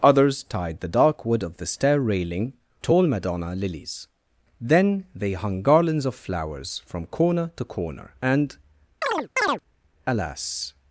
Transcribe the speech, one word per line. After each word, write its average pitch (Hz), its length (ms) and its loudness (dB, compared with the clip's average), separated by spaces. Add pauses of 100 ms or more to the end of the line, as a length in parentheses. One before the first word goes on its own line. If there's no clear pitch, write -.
Others 139 400 6
tied 85 360 -6
the 87 80 -6
dark 131 380 2
wood 113 180 0
of 82 140 -8
the 87 100 -6
stair 143 320 2
railing 98 540 -2 (260)
tall 175 260 4
Madonna 90 480 -2
lilies; 92 540 -6 (500)
then 185 460 2 (100)
they 98 200 -2
hung 95 260 -4
garlands 156 460 4
of 127 80 -2
flowers 78 720 -6
from 87 180 -6
corner 170 520 0
to 117 100 -6
corner - 560 -8
and, 139 340 2 (1500)
alas! 95 680 -4 (180)